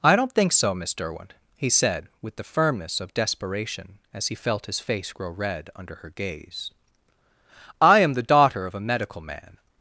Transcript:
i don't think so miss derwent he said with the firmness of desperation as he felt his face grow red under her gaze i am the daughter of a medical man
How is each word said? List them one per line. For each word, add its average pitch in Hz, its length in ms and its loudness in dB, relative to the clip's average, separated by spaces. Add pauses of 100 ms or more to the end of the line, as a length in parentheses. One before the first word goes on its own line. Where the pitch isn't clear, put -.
i 160 120 8
don't 254 160 0
think 196 200 2
so 101 220 2
miss 90 220 -6
derwent 82 400 -8 (200)
he 131 140 -4
said 95 380 0 (140)
with 110 140 -10
the 107 80 -12
firmness 123 600 -2
of 92 120 -10
desperation 101 840 -4 (140)
as 104 160 -6
he 110 60 -6
felt 110 320 -2
his 101 120 -6
face 104 320 -4
grow 92 200 -8
red 92 440 -6
under 87 220 -12
her 78 140 -16
gaze - 600 -10 (1080)
i 190 200 8
am 151 120 4
the 123 100 -2
daughter 139 440 6
of 92 80 -10
a 98 60 -6
medical 107 400 -4
man 78 360 -14 (240)